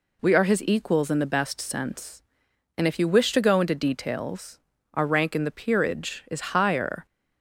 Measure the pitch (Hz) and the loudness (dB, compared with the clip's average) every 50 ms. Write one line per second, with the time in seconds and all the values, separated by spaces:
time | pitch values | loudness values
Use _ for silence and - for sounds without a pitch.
0 | _ _ _ _ - 180 180 185 190 185 214 - - - 208 220 - - 170 156 | _ _ _ _ 2 4 4 6 6 4 2 2 2 0 0 0 0 0 0 2
1 | 147 147 151 147 147 139 143 139 143 - - - - - - 135 131 131 - - | 2 2 0 0 0 0 0 -2 -2 -4 -8 -10 -10 -8 -6 -6 -6 -6 -8 -10
2 | - - - - _ _ _ _ _ _ _ _ _ _ _ - 165 160 156 - | -14 -16 -18 -20 _ _ _ _ _ _ _ _ _ _ _ -2 -2 -2 0 0
3 | 170 165 175 233 247 - - 262 208 214 196 185 180 165 160 143 - 139 131 - | 0 4 4 4 2 4 0 2 4 4 4 4 2 0 0 0 0 -2 -2 -2
4 | - - 120 - - 139 185 190 - - - _ _ _ _ _ _ _ _ 151 | -6 -6 -6 -6 -6 -8 -8 -10 -12 -18 -20 _ _ _ _ _ _ _ _ -2
5 | 151 147 156 151 160 160 - 156 151 147 _ - - 226 233 202 156 - - 156 | 0 2 2 2 2 0 0 -2 -2 -2 _ -6 -2 0 2 2 2 0 -2 -4
6 | 160 - - - - - - 151 - - - 185 196 202 170 131 104 - - - | -8 -10 -12 -12 -10 -10 -10 -10 -8 -2 0 2 2 2 0 0 -2 -4 -6 -8
7 | - _ _ _ _ _ _ _ | -12 _ _ _ _ _ _ _